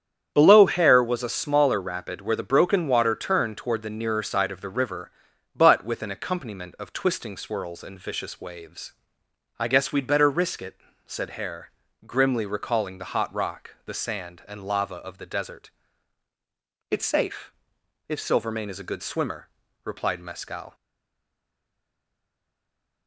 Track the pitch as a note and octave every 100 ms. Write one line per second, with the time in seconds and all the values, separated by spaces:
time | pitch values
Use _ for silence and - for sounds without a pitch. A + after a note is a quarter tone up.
0 | _ _ _ D3 D#3+ G#3+ G3 - D#3+ B2+
1 | A#2+ A#2+ A#2+ - - D3 C#3+ G#2 F#2 F2+
2 | F2+ F2+ G2 A2 G2 C#3 F3+ F#3+ D#3+ A#2+
3 | A2+ A2 - F#3+ A2+ G#2+ - A2 G#2+ A2
4 | A2+ A2 G#2 G2 F#2+ F#2 G2 G#2 B2+ F2+
5 | F2+ _ _ _ _ A#2+ D#3+ A2 G2+ A#2
6 | G#2 F#2+ - F3+ A#2 G2 F2 - G2+ -
7 | C#3+ - A2+ F#2+ - G#2 F2 F2 F2 F#2+
8 | G#2 G2 F#2+ - F2+ F2 D#2+ E2+ - _
9 | _ _ _ _ _ _ A#2+ C3+ - C#3+
10 | B2+ D3 D3 C#3 F3+ - F#2+ _ _ _
11 | _ - F#2+ - G2 E2+ F#2 _ _ _
12 | A2+ B2+ C3+ B2 G#2 G#2 - A#2 G2 F#2
13 | F#2 A2+ G2+ G2+ F#2 E2+ - - - G#2
14 | - G#2 F2 F2+ - G#2 G2 G2+ G2 F2+
15 | F#2+ F#2 F2+ G2+ F#2+ E2+ - _ _ _
16 | _ _ _ _ _ _ _ _ _ -
17 | - - A#2+ - - _ _ _ _ _
18 | - D3+ - B2+ A2+ A2 G#2 F#2+ F#2 F#2+
19 | - - B2 D#2+ - _ _ _ A2+ G#2
20 | G#2+ F2+ F2 E2 - F2+ - _ _ _
21 | _ _ _ _ _ _ _ _ _ _
22 | _ _ _ _ _ _ _ _ _ _